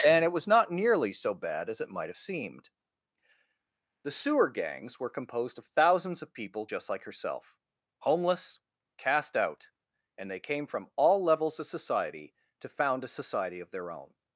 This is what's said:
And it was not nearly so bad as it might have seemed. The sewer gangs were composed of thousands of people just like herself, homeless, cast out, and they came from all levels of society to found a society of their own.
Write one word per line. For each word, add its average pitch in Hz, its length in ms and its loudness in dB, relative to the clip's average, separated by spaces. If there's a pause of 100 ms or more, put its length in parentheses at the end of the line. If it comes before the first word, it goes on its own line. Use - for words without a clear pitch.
And 165 220 8
it 170 60 2
was 175 160 -2
not 214 240 6
nearly 175 420 2
so 104 200 -2
bad 82 360 -4
as 110 100 -6
it - 100 -6
might 85 200 -6
have 90 80 -10
seemed. 113 540 -8 (1300)
The 143 100 -4
sewer 277 360 4
gangs 87 500 -6
were 123 100 -4
composed 120 500 -4
of - 60 -20
thousands 175 580 4
of - 100 -14
people 104 340 -8
just - 240 -6
like 98 160 -6
herself, - 540 -8 (420)
homeless, 175 580 0 (400)
cast 143 380 0
out, - 340 0 (480)
and 95 120 -10
they 95 100 -8
came 147 260 -6
from 101 300 -8
all 180 280 4
levels 156 340 2
of 151 80 -6
society 78 680 -4 (260)
to 127 80 -12
found 131 360 -2
a 120 40 -8
society 90 500 -4
of 87 120 -10
their 90 200 -6
own. 71 260 -14 (180)